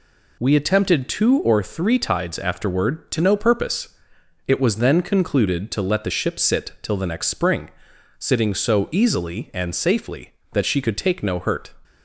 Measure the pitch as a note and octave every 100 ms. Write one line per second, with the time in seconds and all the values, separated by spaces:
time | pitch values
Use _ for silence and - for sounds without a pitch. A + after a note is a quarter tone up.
0 | _ _ _ _ B2+ D3 C#3+ G3 G3 D#3
1 | C3 - A3+ C#4 D4 G#2+ F#2+ - G3 B3
2 | - F2 F2 - F2+ - G2+ F#2 G#2 D#3+
3 | _ - F3+ G#3 A#3 A#3+ - - - _
4 | _ - _ _ - C3+ B2+ G#2 B2 E3
5 | F3 G3 F3+ C#3+ F#2+ F2 G#2 - F#2+ G#2+
6 | - - E3+ - - F2 - - - G2+
7 | F#2 E2 - - F3+ A#2+ D#2 - - -
8 | _ _ - A#2+ A2 G2 - G#2+ G2 F3+
9 | A#3 A2+ E2+ F2+ C#3+ F#2 F2 E2 E3+ A3+
10 | - D#2 C#2 _ _ G#2+ F#2+ F3+ - G#2
11 | F#3+ F3 G2+ F2+ A2+ E2+ - - - _